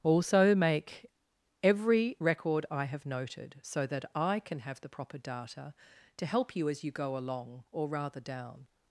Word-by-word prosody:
Also 190 Hz, +5 st, +7 dB
make 165 Hz, +5 st, +1 dB, 0.6 s
every 225 Hz, +5 st, +5 dB
record 160 Hz, -2 st, +1 dB
I 140 Hz, -1 st, -1 dB
have 140 Hz, +1 st, -8 dB
noted 130 Hz, +2 st, -7 dB
so 140 Hz, -2 st, -2 dB
that 135 Hz, -1 st, -5 dB
I 180 Hz, +7 st, +1 dB
can 170 Hz, -8 st, -8 dB
have 135 Hz, +1 st, -10 dB
the -, -, -13 dB
proper 140 Hz, +1 st, -11 dB
data 125 Hz, +2 st, -10 dB, 0.4 s
to 180 Hz, -, -4 dB
help 245 Hz, +3 st, 0 dB
you 160 Hz, -4 st, 0 dB
as 145 Hz, 0 st, -4 dB
you 150 Hz, -, -4 dB
go 140 Hz, -3 st, -4 dB
along 125 Hz, -1 st, -8 dB
or 155 Hz, -2 st, -3 dB
rather 145 Hz, -2 st, -5 dB
down. 125 Hz, 0 st, -11 dB
150 Hz, 170 wpm, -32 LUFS, 135-170 Hz, 0.6 s, Also